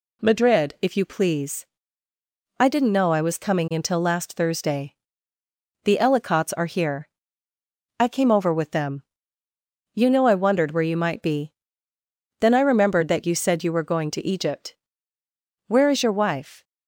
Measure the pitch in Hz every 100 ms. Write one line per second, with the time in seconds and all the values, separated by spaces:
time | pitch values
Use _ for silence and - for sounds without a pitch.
0 | _ _ 214 220 240 208 147 - 180 -
1 | 185 - 185 151 139 - - _ _ _
2 | _ _ _ _ _ _ 262 302 254 196
3 | 180 160 160 - - 185 160 165 - 170
4 | 175 175 - - 165 165 160 143 143 _
5 | _ _ _ _ _ _ _ _ - 208
6 | 254 254 - 160 160 - 170 185 160 139
7 | - _ _ _ _ _ _ _ _ _
8 | 240 - 262 208 185 160 156 160 143 139
9 | _ _ _ _ _ _ _ _ _ -
10 | 247 262 262 190 196 190 156 160 160 165
11 | 170 156 165 147 151 _ _ _ _ _
12 | _ _ _ _ 226 247 277 233 202 185
13 | 160 170 170 170 - 170 175 165 151 165
14 | 151 160 - 190 165 139 - _ _ _
15 | _ _ _ _ _ _ _ 233 285 277
16 | 233 196 208 143 - - _ _